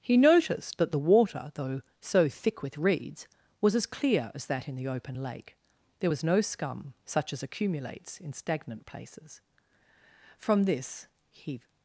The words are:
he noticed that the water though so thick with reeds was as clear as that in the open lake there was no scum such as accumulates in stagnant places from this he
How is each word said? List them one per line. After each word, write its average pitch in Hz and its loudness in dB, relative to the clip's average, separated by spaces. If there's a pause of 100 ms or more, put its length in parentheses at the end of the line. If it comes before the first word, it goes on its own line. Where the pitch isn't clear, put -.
he 240 4
noticed 320 4
that 170 2
the 151 0
water 180 4
though 135 -4 (180)
so 170 4
thick - -4
with 139 -8
reeds 165 -2 (320)
was 208 2
as 226 0
clear 175 0
as 135 -12
that 131 -4
in 135 -8
the 131 -6
open 127 -6
lake 127 -10 (400)
there 175 0
was 151 -2
no 180 2
scum 135 -8 (140)
such - -2
as 143 -8
accumulates - -6
in 156 -12
stagnant 143 -6
places - -18 (1000)
from 202 2
this 139 -4 (240)
he 131 -12 (220)